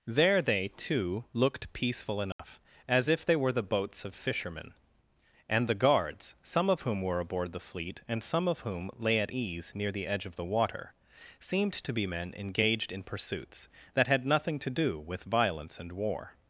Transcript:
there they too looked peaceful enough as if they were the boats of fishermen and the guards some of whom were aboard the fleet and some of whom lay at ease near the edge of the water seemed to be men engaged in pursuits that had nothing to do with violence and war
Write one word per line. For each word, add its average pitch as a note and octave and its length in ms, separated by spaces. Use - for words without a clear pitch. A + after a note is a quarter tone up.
there E3 340
they G2+ 360
too G#2 540
looked B2+ 420
peaceful A2 480
enough - 380
as B2+ 200
if D#3 160
they E3+ 120
were C3 160
the A#2+ 100
boats G2+ 420
of F#2+ 120
fishermen - 580
and A2+ 200
the A2 80
guards G2+ 680
some F#3+ 300
of F#3 100
whom G2+ 220
were F2+ 160
aboard F2+ 320
the F2+ 80
fleet F2 480
and A2+ 160
some E3+ 240
of E3+ 140
whom F#2 360
lay A2+ 220
at G2+ 120
ease F#2+ 460
near G#2 160
the F#2 160
edge G2 180
of F2+ 120
the F2 80
water G#2 480
seemed G3 320
to - 200
be G#2+ 140
men F2 300
engaged G#2+ 560
in F#2+ 100
pursuits - 640
that C3 120
had C3 180
nothing D3 360
to C3+ 120
do B2+ 300
with E2 240
violence G2 560
and F2 140
war G2 420